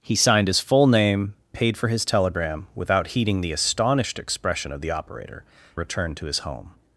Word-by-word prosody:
He 115 - -3
signed 105 0 +5
his 95 - +4
full 140 +2 +4
name, 105 -4 +3 0.2
paid 115 -3 0
for 120 - -2
his 115 -1 -1
telegram 85 -2 -1
without 90 -1 0
heeding 105 -1 -1
the 85 -2 -4
astonished 75 - +1
expression - - -4
of 70 -1 -10
the - - -5
operator, - - -10 0.3
returned 85 -1 -5
to - - -10
his 70 - -1
home. - - -12
95 Hz, 180 wpm, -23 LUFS, 85-110 Hz, 0.3 s, signed